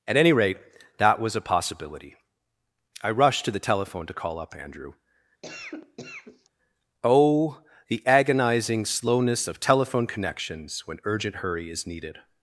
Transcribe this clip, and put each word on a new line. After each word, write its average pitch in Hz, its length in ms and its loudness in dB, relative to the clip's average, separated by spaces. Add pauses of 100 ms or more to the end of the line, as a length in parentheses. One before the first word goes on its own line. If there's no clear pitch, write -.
At 117 100 0
any 165 160 6
rate, 101 240 4 (400)
that 104 220 6
was 110 160 -2
a 110 60 0
possibility. 76 720 -4 (880)
I 104 80 0
rushed 127 340 4
to 120 60 0
the 101 80 -4
telephone 95 480 -2
to - 60 -12
call 82 260 -6
up 80 160 -10
Andrew. 69 380 -14 (2000)
Oh! 147 580 4 (280)
the 117 180 -4
agonizing 123 800 2
slowness 120 600 0
of 85 140 -10
telephone 127 460 2
connections 80 800 -8
when 80 180 -10
urgent 104 320 -4
hurry 85 340 -6
is 82 160 -10
needed! 80 320 -10 (240)